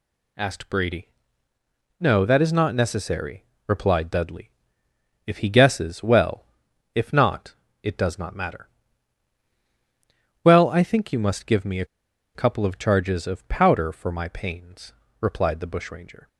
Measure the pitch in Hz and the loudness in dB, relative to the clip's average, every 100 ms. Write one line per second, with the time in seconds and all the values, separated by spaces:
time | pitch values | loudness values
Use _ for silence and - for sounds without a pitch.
0 | _ _ _ - 101 - - 98 90 85 | _ _ _ -8 -8 -8 -6 -4 -2 -6
1 | - _ _ _ _ _ _ _ _ _ | -14 _ _ _ _ _ _ _ _ _
2 | 165 104 95 135 160 165 160 123 117 110 | 2 2 4 2 2 2 0 0 -2 -4
3 | - 82 73 - _ _ - 104 101 85 | -6 -6 -6 -14 _ _ -6 -2 0 0
4 | 82 90 85 87 - _ _ _ _ _ | 0 -4 -4 -10 -18 _ _ _ _ _
5 | _ _ - - 104 110 135 - 82 85 | _ _ -14 -6 2 6 4 2 -8 -6
6 | 107 117 82 - _ _ _ _ _ - | 2 4 4 -6 _ _ _ _ _ -6
7 | - 147 113 85 - _ _ _ - - | 0 2 2 0 -16 _ _ _ -10 -4
8 | 92 85 85 90 90 - - _ _ _ | -4 -4 -12 -8 -10 -10 -20 _ _ _
9 | _ _ _ _ _ _ _ _ _ _ | _ _ _ _ _ _ _ _ _ _
10 | _ _ _ _ 170 170 160 165 180 226 | _ _ _ _ 6 8 6 2 0 -2
11 | 208 123 101 - - 107 98 92 90 _ | -2 -2 -2 -2 0 0 0 -6 -8 _
12 | _ _ _ - 123 - 101 90 - 98 | _ _ _ -2 -2 0 -4 -2 2 2
13 | 90 90 95 95 _ - 185 131 80 - | 2 -4 -6 -10 _ 2 2 2 -2 -6
14 | 90 87 85 - 95 87 87 90 - _ | -8 -6 -8 -8 -10 -10 -16 -20 -20 _
15 | _ _ 107 - 87 82 87 87 - 85 | _ _ -6 -2 -4 -2 -8 -10 -10 -16
16 | 87 - _ | -18 -20 _